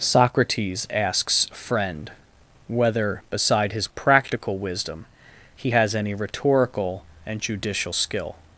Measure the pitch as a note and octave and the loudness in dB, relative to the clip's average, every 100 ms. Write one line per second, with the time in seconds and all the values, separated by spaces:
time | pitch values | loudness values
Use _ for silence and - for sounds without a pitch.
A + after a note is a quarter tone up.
0 | - C#3 B2 - A#2+ - G2+ F#2 - G#2+ | 4 4 4 4 0 0 -2 -4 -4 -2
1 | G2 - - - - - - A#2 G2 D2+ | 0 -2 0 -2 -2 -6 -2 -2 0 -6
2 | D2+ - _ _ _ _ - A#2 A#2 A2 | -12 -16 _ _ _ _ -4 2 2 2
3 | G#2 F2+ - G#2 - A2 G#2 G#2+ - - | -2 -4 -6 -2 2 2 2 -2 -6 -2
4 | - C3+ - A#2+ - G2 G2 F2+ - D#2+ | 4 4 4 -4 -4 -4 -4 -4 -6 -10
5 | - _ - - - - C3 A#2+ G#2+ G#2+ | -14 _ -20 -20 -20 -6 2 4 4 2
6 | G#2 G2+ G#2 - C#3+ C3+ B2 - F#2 F#2 | -2 -2 -6 0 4 4 4 0 -4 -4
7 | - - - G#2+ - G#2 G#2+ G2 F2+ - | -12 -16 -10 -6 -4 -4 -4 -4 -4 -4
8 | - G#2 D#2+ - - | -4 -4 -6 -12 -20